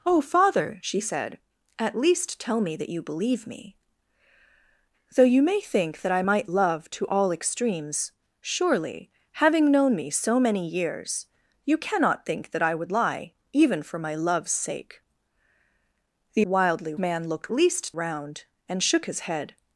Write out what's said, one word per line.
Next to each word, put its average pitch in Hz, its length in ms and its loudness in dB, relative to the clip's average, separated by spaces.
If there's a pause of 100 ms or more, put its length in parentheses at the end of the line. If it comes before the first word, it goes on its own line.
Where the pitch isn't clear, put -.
"Oh, 349 160 4
father," 311 600 0
she - 180 -4
said, 151 380 -6 (400)
"at 226 200 -4
least 339 420 0
tell 226 200 -2
me 170 160 -2
that 196 140 -8
you 170 140 -6
believe 202 420 -4
me. - 320 -16 (1400)
Though 254 100 10
you 254 180 6
may 381 180 2
think 165 400 -2
that 185 100 -2
I 185 120 2
might 202 280 0
love 170 420 0
to - 180 -6
all 196 240 2
extremes, 165 800 -4 (280)
surely, 240 680 -2 (220)
having 311 380 4
known 277 260 6
me 147 140 -6
so 226 280 0
many 208 280 2
years, 165 600 -6 (380)
you 311 120 2
cannot 311 480 0
think - 260 -6
that 160 120 -2
I 165 120 2
would 170 180 -6
lie 185 400 -2 (180)
even 247 320 4
for - 160 -8
my 156 160 -6
love's 170 380 -2
sake." - 500 -8 (1300)
The 214 120 4
wildly 175 540 2
man 170 300 -4
looked 160 240 -6
least 339 420 0
round, 156 540 -8 (240)
and 185 140 -2
shook 330 220 2
his - 160 -6
head. 156 340 -6 (200)